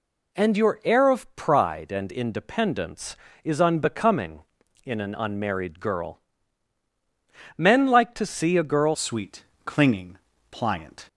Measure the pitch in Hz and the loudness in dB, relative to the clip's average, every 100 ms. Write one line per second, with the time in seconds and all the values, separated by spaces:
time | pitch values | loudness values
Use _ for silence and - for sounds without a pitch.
0 | _ _ _ - 220 202 220 - 160 233 | _ _ _ 0 0 4 2 0 2 4
1 | 269 247 - - - 139 90 80 80 98 | 4 2 -4 -16 0 2 2 -4 -6 -6
2 | 98 - 120 104 - - 220 101 82 85 | -6 -6 -4 -6 -6 -4 -2 -2 -6 -10
3 | - - - - 156 147 175 165 151 - | -16 -16 -20 -12 -6 2 2 2 -2 2
4 | 226 180 85 78 _ _ _ _ 135 110 | 2 2 -4 -12 _ _ _ _ -8 -6
5 | 101 101 110 101 104 95 90 80 110 90 | -6 -6 -6 -4 -4 -4 -6 -6 -6 -4
6 | 85 - _ _ _ _ _ _ _ _ | -6 -12 _ _ _ _ _ _ _ _
7 | _ _ _ - - - 170 254 269 240 | _ _ _ -20 -20 0 4 4 6 4
8 | 233 - 208 - 165 180 147 147 151 156 | 2 -4 -6 -2 0 0 2 0 0 0
9 | - 113 95 - _ _ - - 139 104 | -4 -6 -8 -14 _ _ -6 2 2 2
10 | 90 - _ _ _ - 113 90 78 - | -8 -20 _ _ _ -6 -4 -4 -8 -20
11 | - | -20